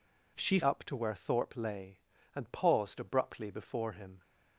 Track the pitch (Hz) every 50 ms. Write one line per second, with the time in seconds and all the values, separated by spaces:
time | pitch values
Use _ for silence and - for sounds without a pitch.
0 | _ _ _ _ _ _ _ - - - 190 185 147 139 - _ - - 143 113
1 | 117 110 101 - - - 131 117 - - - 120 113 110 104 98 95 95 101 _
2 | _ _ _ _ _ _ _ 147 120 - - - - 175 147 113 104 101 - -
3 | 117 98 - 131 - - - - 113 104 95 107 - - - 120 113 113 95 95
4 | 101 95 92 92 _ _ _ _ _ _ _